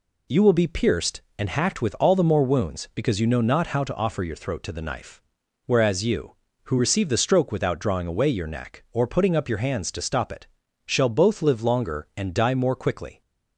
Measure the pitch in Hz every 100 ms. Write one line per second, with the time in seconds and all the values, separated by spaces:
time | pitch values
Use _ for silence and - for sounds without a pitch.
0 | _ _ _ 143 208 170 170 - 233 85
1 | - - _ - 101 139 185 - 107 -
2 | 160 190 165 151 127 135 85 67 - -
3 | 107 98 113 123 113 151 170 143 135 -
4 | 110 - 85 76 - 82 - 82 80 65
5 | - - _ _ _ _ - 120 107 92
6 | 113 92 - _ _ _ - 127 123 214
7 | 185 113 - 190 139 101 92 82 110 92
8 | 85 85 151 107 78 73 64 - _ 113
9 | 120 - 190 160 139 101 131 127 85 -
10 | - 131 110 - - _ _ _ - -
11 | 131 113 196 214 151 117 117 123 101 76
12 | - - 98 90 117 131 127 127 - -
13 | - - _ _ _